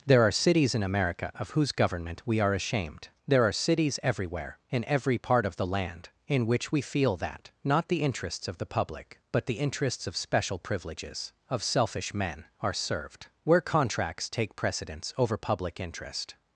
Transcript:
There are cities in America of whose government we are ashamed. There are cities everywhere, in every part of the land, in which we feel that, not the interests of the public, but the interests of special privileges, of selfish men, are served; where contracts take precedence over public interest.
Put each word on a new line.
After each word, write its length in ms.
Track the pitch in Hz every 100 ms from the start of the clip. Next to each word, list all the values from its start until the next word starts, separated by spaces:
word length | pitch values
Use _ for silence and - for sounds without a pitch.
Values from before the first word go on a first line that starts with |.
| -
There 160 | 127
are 80 | 110
cities 420 | - 180 165 135
in 80 | 117
America 500 | 95 101 90 - 90
of 160 | - 107
whose 200 | 156 143
government 520 | - 104 87 82 82
we 140 | - 110
are 160 | 101
ashamed. 540 | 98 - 113 80 - - _ -
There 160 | 135
are 80 | 110
cities 480 | - - 165 151 -
everywhere, 560 | 135 120 90 85 69 - _
in 120 | 127
every 340 | 113 143 139 120
part 260 | - 123
of 120 | 98 -
the 100 | 92
land, 420 | 98 90 85 - _ -
in 200 | 139 113
which 240 | 120 -
we 100 | 151
feel 360 | - 143 135 87
that, 340 | 85 - - _
not 240 | 139 147 -
the 140 | 170
interests 460 | 143 - 90 - -
of 100 | 87
the 80 |
public, 540 | - 110 98 76 - - _
but 140 | 123
the 140 | - 107
interests 480 | 143 - 135 - -
of 100 | -
special 400 | - 120 - 95
privileges, 760 | - 101 82 - 71 - - _ _
of 100 | 123
selfish 540 | - 143 113 101 -
men, 300 | 104 92 78 - _
are 120 | 107
served; 540 | - - 87 71 - - _
where 180 | 156 175
contracts 680 | - 160 127 - 85 - -
take 280 | - 110
precedence 580 | - 107 - 82 78 - -
over 200 | 120 107
public 420 | - 104 87 -
interest. 540 | 90 - 69 - - - _